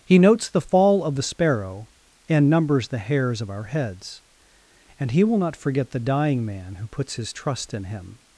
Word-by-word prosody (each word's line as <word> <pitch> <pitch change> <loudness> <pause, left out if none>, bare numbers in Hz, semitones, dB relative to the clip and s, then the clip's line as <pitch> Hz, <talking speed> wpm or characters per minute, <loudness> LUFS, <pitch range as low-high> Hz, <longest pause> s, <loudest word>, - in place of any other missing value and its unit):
He 185 -1 +7
notes 215 +5 +6
the 185 - 0
fall 190 +4 +4
of 155 -3 -3
the 135 - -3
sparrow, 110 - -2 0.4
and 150 -3 +4
numbers 150 -7 +2
the 130 - -6
hairs 125 0 -2
of 105 -4 -8
our 105 +2 -9
heads; 110 - -7 0.8
and 135 -4 -4
He 180 - +4
will 225 -1 +2
not 170 -4 -2
forget 140 -3 -3
the 130 - -5
dying 135 -1 0
man 95 -2 -11
who 110 +4 -10
puts 135 +4 -7
his 115 -3 -7
trust 135 -5 -6
in 100 -4 -8
Him." 105 +2 -13
135 Hz, 200 wpm, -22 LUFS, 110-160 Hz, 0.8 s, He